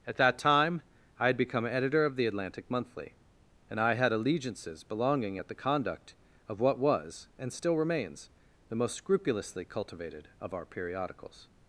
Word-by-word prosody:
At - - -7
that 125 -1 +6
time 150 +4 +5 0.4
I 120 - +5
had 130 0 +4
become 125 -1 0
editor 135 +5 +3
of 145 -3 -1
The 125 -2 +2
Atlantic 100 0 -5
Monthly, 125 -2 -5 0.6
and 110 - -5
I 115 +1 +5
had 125 +1 +3
allegiances 110 - -2
belonging 115 -2 0
at 90 - -9
the - - -9
conduct - - -2 0.3
of 110 +1 -8
what 135 -1 +4
was 145 +2 +1
and 130 -2 -7
still 170 -1 0
remains 155 - -2 0.4
the 115 - -6
most 120 0 0
scrupulously 195 +10 -1
cultivated - - -9
of - - -9
our - - -6
periodicals. 90 +1 -8
125 Hz, 165 wpm, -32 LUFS, 110-145 Hz, 0.6 s, that